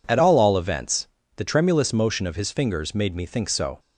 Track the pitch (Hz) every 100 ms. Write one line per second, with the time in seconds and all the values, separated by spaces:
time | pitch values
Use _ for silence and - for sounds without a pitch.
0 | - 165 175 151 104 95 87 76 58 -
1 | - _ _ - - 147 180 160 131 110
2 | 113 - 90 78 101 - 131 82 78 104
3 | 101 87 87 127 101 - 71 64 _